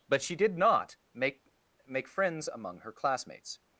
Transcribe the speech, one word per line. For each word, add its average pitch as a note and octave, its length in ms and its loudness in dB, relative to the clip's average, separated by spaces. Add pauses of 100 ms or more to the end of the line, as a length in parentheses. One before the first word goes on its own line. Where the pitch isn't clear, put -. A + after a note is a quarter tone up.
But C#3 140 2
she - 140 -6
did F#3+ 220 2
not F3 400 2 (160)
make C3 340 -4 (380)
make C3 220 -4
friends E3 400 -2
among G2 340 -8
her A2 120 -14
classmates. - 680 -4 (180)